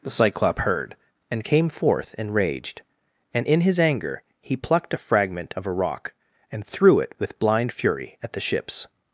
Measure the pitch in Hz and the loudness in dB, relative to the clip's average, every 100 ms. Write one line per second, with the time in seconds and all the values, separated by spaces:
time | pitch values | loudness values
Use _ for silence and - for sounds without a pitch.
0 | 135 - 110 - 95 - - 82 64 - | -6 2 2 2 -2 0 -2 -2 -4 -14
1 | _ _ _ 113 - 151 165 - 156 73 | _ _ _ -8 0 2 2 0 0 0
2 | - - 107 104 90 67 - - _ _ | -4 -10 -2 0 0 -2 -10 -18 _ _
3 | _ _ _ 120 127 160 180 175 165 127 | _ _ _ -4 2 2 4 2 2 0
4 | 76 67 _ _ - 131 - 170 - 156 | -4 -8 _ _ -6 -6 0 0 0 -8
5 | - 107 98 90 80 - 95 90 90 69 | 2 2 2 -4 -8 -8 -4 -2 -2 -4
6 | - _ _ _ _ 113 - - 196 113 | -12 _ _ _ _ -12 -10 4 6 6
7 | 65 - 101 - 107 110 120 - 107 69 | 2 -6 -8 0 2 2 0 0 -2 -2
8 | 64 _ - 98 - - - - - _ | -8 _ -10 -8 -4 -4 -4 -10 -10 _
9 | _ | _